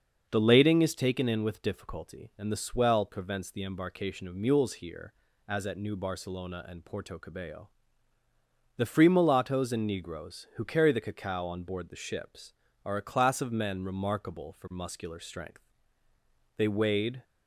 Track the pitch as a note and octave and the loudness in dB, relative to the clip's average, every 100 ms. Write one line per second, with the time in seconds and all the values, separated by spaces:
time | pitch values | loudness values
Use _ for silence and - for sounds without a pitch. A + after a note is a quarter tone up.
0 | _ _ _ A2+ A2 B2 D3 E3 D#3+ - | _ _ _ 4 8 10 10 6 4 2
1 | B2+ B2+ B2 A2 G#2+ G2+ G#2 F#2 - E2 | -2 0 0 0 -2 -2 -6 -6 -10 -12
2 | D#2 - E2 - G#2 G#2 - A#2+ A#2+ A2 | -12 -16 -18 -8 -4 -4 -4 2 4 4
3 | G2+ - F#2 G2 F2+ G2+ G2 F#2 F#2 - | 0 -6 -6 -6 -6 -8 -8 -6 -8 -6
4 | G2 - F2+ F#2 A2 C#3+ A#2 - F2 E2 | -6 -6 -10 -4 2 4 2 -4 -12 -12
5 | E2 _ _ _ - G2+ G2 F2+ G#2 G2+ | -16 _ _ _ -6 -4 -4 -6 -6 -4
6 | F#2+ F2+ - F#2 F2+ F2 - F2 - G2+ | -4 -6 -8 -8 -8 -10 -10 -16 -12 -12
7 | - F2 - E2+ E2+ D#2 - _ _ _ | -10 -14 -12 -12 -10 -12 -18 _ _ _
8 | _ _ _ _ _ _ _ - A#2+ - | _ _ _ _ _ _ _ -6 0 6
9 | E3 F3+ E3 C3 B2+ C3+ B2 A#2 G#2+ G2 | 8 8 6 4 2 -2 0 0 -2 -2
10 | E2 D#2+ F2 - - - A2+ D#3+ D#3+ C#3+ | -6 -10 -12 -16 -14 -10 -2 4 4 4
11 | - - G2 F2+ F2 F2 F2 F#2 E2+ - | -4 -8 -4 -4 -4 -6 -6 -8 -8 -12
12 | - D#2+ - - - _ _ _ - G2+ | -8 -8 -8 -18 -20 _ _ _ -6 -6
13 | - C3 B2+ C3 A#2+ A2+ G#2 F#2+ F#2+ F#2+ | -2 2 2 2 -2 -2 -2 -4 -4 -4
14 | G2 G#2 - E2 D2 - F#2 F2+ F2 - | -2 -2 -6 -10 -14 -14 -12 -8 -10 -10
15 | E2+ E2 - F#2 E2 - _ _ _ _ | -12 -12 -12 -12 -12 -16 _ _ _ _
16 | _ _ _ _ _ - G#2+ G#2 G#2+ G#2 | _ _ _ _ _ 0 0 4 2 2
17 | A2 C3 _ _ | 0 -6 _ _